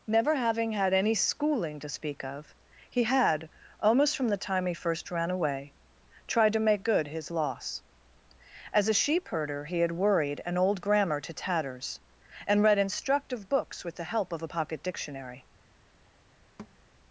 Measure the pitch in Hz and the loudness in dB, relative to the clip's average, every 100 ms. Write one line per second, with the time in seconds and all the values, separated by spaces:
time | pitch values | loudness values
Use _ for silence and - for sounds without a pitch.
0 | - 220 240 294 233 226 226 214 190 190 | 2 2 2 2 0 0 0 2 2 4
1 | 208 220 - - 302 277 165 151 147 - | 4 2 -2 0 0 0 -2 -4 -8 -6
2 | 151 143 135 139 156 - _ - - 247 | -6 -6 -8 -8 -12 -20 _ -20 -6 -2
3 | 226 262 196 156 160 - - - 208 240 | 2 4 4 2 -4 -18 -20 0 4 4
4 | 285 - 247 202 - 190 180 170 170 165 | 4 2 0 0 0 0 0 -2 -2 -2
5 | - 170 170 185 156 139 143 _ _ _ | -4 -4 -2 0 0 -2 -8 _ _ _
6 | _ - - 233 214 220 220 208 196 202 | _ -20 -2 4 4 4 2 2 4 2
7 | 147 160 151 165 147 120 - - _ _ | 2 -6 -4 -2 -2 -2 -10 -12 _ _
8 | _ - _ - - - - 214 202 208 | _ -20 _ -20 -20 -20 -2 0 2 0
9 | - 330 - 170 147 143 147 175 170 170 | 2 0 -2 -4 -4 -6 -4 0 0 2
10 | 202 190 143 143 175 180 190 202 202 208 | 2 2 0 -4 -4 2 2 2 0 2
11 | 185 147 - 160 - 170 143 127 - - | 2 -2 -4 -8 -2 -2 -2 -8 -10 -12
12 | _ _ - - - 208 214 202 196 - | _ _ -20 -12 0 4 6 4 2 -2
13 | - 277 - 240 190 269 - - 180 - | 0 0 0 -8 0 -2 -2 -8 -10 -8
14 | 160 220 185 165 160 170 156 151 180 - | -4 -2 -2 -4 -4 -4 -4 -4 -4 -6
15 | - 135 127 120 - _ _ _ _ _ | -10 -10 -12 -14 -20 _ _ _ _ _
16 | _ _ _ _ _ - - _ _ _ | _ _ _ _ _ -20 -20 _ _ _
17 | _ | _